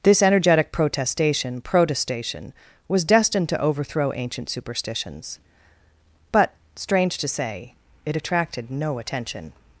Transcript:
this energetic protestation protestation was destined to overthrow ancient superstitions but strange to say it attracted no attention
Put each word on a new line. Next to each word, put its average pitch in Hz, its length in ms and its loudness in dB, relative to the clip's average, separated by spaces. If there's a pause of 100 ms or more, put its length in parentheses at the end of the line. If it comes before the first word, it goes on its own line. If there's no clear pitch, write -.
this 202 200 6
energetic 180 480 4
protestation 143 880 -2
protestation 139 920 -2 (340)
was 185 180 0
destined 208 440 4
to 156 120 -2
overthrow 147 520 0
ancient 123 360 -8
superstitions - 880 -8 (920)
but 208 240 2 (200)
strange 185 440 0
to 151 80 -4
say 117 480 -8 (280)
it 151 120 -4
attracted 156 560 -4
no 139 260 -4
attention 110 560 -8 (280)